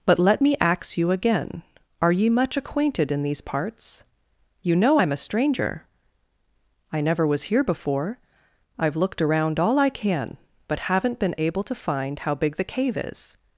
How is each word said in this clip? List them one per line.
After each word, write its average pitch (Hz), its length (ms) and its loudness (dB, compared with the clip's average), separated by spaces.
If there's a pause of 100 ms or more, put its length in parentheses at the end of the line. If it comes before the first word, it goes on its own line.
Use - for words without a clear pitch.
But 180 140 4
let 185 220 4
me 285 180 4
ax - 380 0
you 170 140 2
again, 185 520 -2 (380)
are 170 100 4
ye 196 180 2
much 254 280 0
acquainted 269 540 0
in 143 100 0
these 143 200 -4
parts? - 640 -8 (580)
You 170 140 0
know 262 240 4
I'm 170 140 2
a 143 60 0
stranger." - 680 -2 (1080)
"I 156 80 -2
never 160 260 2
was 147 180 0
here 247 180 2
before. 160 560 -2 (600)
I've 156 180 0
looked 180 240 -2
around 156 380 2
all 220 200 2
I 277 100 4
can, 185 480 -2 (320)
but 151 120 -4
haven't 240 380 0
been 185 200 0
able 160 260 -2
to 254 100 -6
find 139 460 -4
how 147 140 -2
big 147 220 -2
the 190 80 -4
cave 254 320 -2
is. - 400 -8 (200)